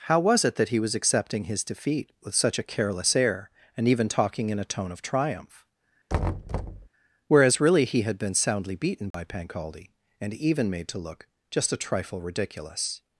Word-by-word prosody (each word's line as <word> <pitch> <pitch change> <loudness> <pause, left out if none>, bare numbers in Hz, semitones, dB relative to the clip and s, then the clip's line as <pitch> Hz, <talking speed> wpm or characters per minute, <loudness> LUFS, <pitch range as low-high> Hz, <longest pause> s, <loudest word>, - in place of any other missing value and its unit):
How 160 +1 +5
was 220 +5 +5
it - - +1
that 110 - +1
he 115 - +1
was 110 -1 -1
accepting 110 -2 +2
his 105 -2 -2
defeat 145 -1 -4
with - - -12
such - - +4
a - - -3
careless 95 +1 +1
air 105 -6 +1 0.3
and 115 0 0
even 120 -3 +4
talking 105 +2 0
in 105 - -2
a 100 - -4
tone 95 -3 -5
of 90 - -14
triumph, - - -4 1.6
whereas 135 -2 +7
really 150 -3 +6
he 120 -1 +1
had 105 -3 -3
been 100 -3 -4
soundly 95 -2 +1
beaten 155 - -4
by 85 -3 -9
Pancaldi 85 -1 -11 0.3
and 105 +1 -7
even 155 -3 0
made 85 -3 -6
to 100 - -6
look 80 -3 -13 0.2
just - - +1
a - - -1
trifle 95 - -5
ridiculous? 85 0 -5
105 Hz, 180 wpm, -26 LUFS, 95-130 Hz, 1.6 s, whereas